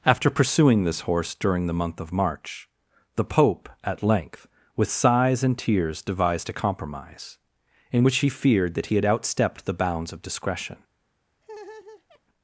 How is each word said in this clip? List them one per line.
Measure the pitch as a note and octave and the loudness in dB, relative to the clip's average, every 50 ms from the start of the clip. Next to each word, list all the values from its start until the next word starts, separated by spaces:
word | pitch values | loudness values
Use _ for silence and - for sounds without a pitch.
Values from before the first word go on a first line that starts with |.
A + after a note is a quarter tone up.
| _ | _
After | D#3 B2 - - D3 | 4 2 4 2 0
pursuing | C3 - C3 - - - D#3 C#3 A#2 G#2 F#2 | 2 2 0 2 4 4 6 6 6 4 2
this | E2+ D#2+ - | 0 -2 -2
horse | - - F2 E2+ E2 - - | -2 -2 -2 -2 -2 -4 -8
during | _ - G2+ F2+ F2+ F2+ | _ -2 0 0 0 -2
the | E2+ E2 | -2 -2
month | F2 E2+ E2+ D#2+ - | -2 -4 -4 -6 -10
of | E2+ D#2+ | -10 -6
March | F2+ F#2 G2 E2+ D2 - - - - - - _ _ _ _ _ _ _ _ _ _ | -2 -2 -2 -2 -2 -6 -12 -16 -16 -16 -18 _ _ _ _ _ _ _ _ _ _
the | - - | -4 -4
Pope | - - - D3+ A#2 F2 - _ - - _ - | 0 2 4 4 4 2 -4 _ -20 -20 _ -8
at | G2+ F#2 - | -8 -6 -2
length | - G#2 A2 F#2+ D#2 D2 - - - _ _ _ _ _ _ | 2 2 2 2 0 -6 -18 -20 -20 _ _ _ _ _ _
with | - G#2+ - | -2 -2 -2
sighs | - - - B2 A#2+ B2 B2+ C3 C3 A#2+ C3+ | 0 2 2 2 4 4 2 2 0 0 0
and | C3 B2 | 0 0
tears | B2 - - G#2+ F#2+ E2 D#2+ D#2 - | 0 0 0 0 2 0 -2 -6 -8
devised | - - F#2+ F#2 F#2 F2 F2 E2+ - - | -8 -6 -2 0 0 0 0 -2 -6 -8
a | |
compromise, | F2 - - G#2 - - E2 D2+ D2 C#2 C#2 D2 D2+ - - - - _ _ _ _ _ _ _ _ _ _ _ | -6 -2 -2 -2 -2 -2 -8 -10 -10 -12 -14 -16 -18 -18 -18 -20 -20 _ _ _ _ _ _ _ _ _ _ _
in | - A#2+ | 0 2
which | B2 C3+ B2 | 4 4 2
he | - - C3+ | 2 0 0
feared | - - - C#3 A#2 G2 F2+ F2 E2+ | -2 2 2 4 4 4 2 0 -2
that | E2+ - | -4 -2
he | - G#2+ | 0 0
had | G2+ G2 | 2 4
outstepped | G2+ G#2+ A2+ - - - - A#2+ F#2+ - - - | 2 2 0 -2 -6 0 0 0 0 -2 -6 -8
the | - F2+ | -8 -4
bounds | F2 F#2+ F2+ F2 E2 E2 - | -2 -2 -2 -2 -4 -6 -8
of | F#2+ E2+ | -10 -12
discretion. | - F2 - - - G2+ F2+ - - - - - _ _ _ _ _ _ _ _ _ _ _ _ _ - G#4+ G#4 G4+ F#4 A4 A4 F#4 G4+ A4 G4 _ _ D#4 D4 _ _ _ _ | -12 -12 -12 -6 -6 -6 -6 -6 -8 -12 -14 -18 _ _ _ _ _ _ _ _ _ _ _ _ _ -18 -16 -16 -16 -16 -18 -18 -20 -20 -20 -20 _ _ -20 _ _ _ _ _